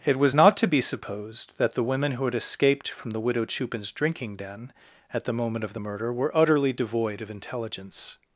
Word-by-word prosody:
It 140 -3 +2
was 140 -1 +4
not 195 +8 +8
to - - +5
be 150 -5 +3
supposed 105 -1 -2
that - - +1
the 125 - 0
women 135 +4 0
who 130 +1 -4
had 125 -1 -1
escaped 140 +3 +2
from 115 - -8
the 110 0 -4
Widow 120 0 0
Chupin's 115 -4 -3
drinking 135 -9 -3
den 100 +5 -12 0.4
at - - -4
the 125 - -2
moment 115 -1 -3
of 105 0 -6
the 115 - -8
murder 105 +3 -5
were 135 +6 -2
utterly 155 -4 +5
devoid 115 -3 -3
of 110 - -11
intelligence. 105 -2 -6
120 Hz, 210 wpm, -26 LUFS, 110-135 Hz, 0.4 s, not